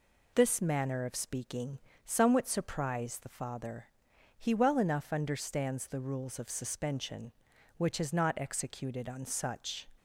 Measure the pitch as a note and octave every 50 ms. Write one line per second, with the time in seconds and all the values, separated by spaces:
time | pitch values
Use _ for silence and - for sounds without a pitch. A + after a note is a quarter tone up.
0 | _ _ _ _ _ _ _ - B3 A#3+ - - F#3+ E3 D3+ C#3 C3+ C3+ C3 B2+
1 | B2+ B2 - - - _ - B2+ A#2+ _ - B2 B2 C#3 C#3 - - - - -
2 | _ - - - A3+ A#3+ B3 B3+ - - - G3+ - - - - C#3 C3 B2+ A#2+
3 | A#2+ B2+ - - - - - - C3 B2 A#2+ A#2 A2+ A#2 A2+ A#2 - - _ _
4 | _ _ _ - - - _ - - A#3 A3+ G#3 B3 C4+ D4 C4+ G#3 E3 D3 D3
5 | - - D#3+ D3+ D3+ C#3+ D3 C#3 - - - D3 C#3 C3 C3 B2+ - - - C3+
6 | B2+ C3+ C3+ C3 C3 C3 - - A#2+ - - - B2 - - - - D3 C#3 B2+
7 | - - - G#2 A2+ - _ _ _ _ - - - - - - E3+ E3 - -
8 | E3 C#3+ E3+ E3+ E3 D#3+ - - C#3 - - - - - - - C#3 C3 B2+ B2+
9 | A#2+ B2+ B2+ C3 C3 - - - - C3 A2+ - - - - - - - - -